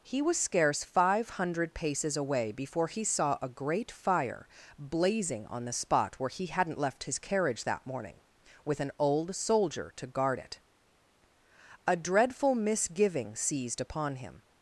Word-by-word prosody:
He 265 +2 -2
was 340 +3 +3
scarce 150 -6 +3
five 195 +5 +3
hundred 170 -3 -2
paces 155 -1 -1
away 135 -6 0
before 145 - -2
he 220 +7 -5
saw 150 -9 +2
a 130 - -5
great 150 - -3
fire - - -1 0.3
blazing 165 - 0
on 120 0 -7
the 120 - -5
spot - - +1
where 130 0 -1
he 185 +7 -6
hadn't 175 -6 -1
left 140 -3 -2
his 140 - -2
carriage 185 - 0
that - - -2
morning - - -9 0.4
with 150 0 -1
an 140 -1 -3
old 150 +6 +1
soldier 205 -7 +1
to 140 - -9
guard 135 0 0
it. - - -12 1.3
A 180 - +5
dreadful 235 +11 +3
misgiving 205 - +1
seized 125 -2 -1
upon 145 0 -4
him. 125 - -15
155 Hz, 155 wpm, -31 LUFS, 135-190 Hz, 1.3 s, A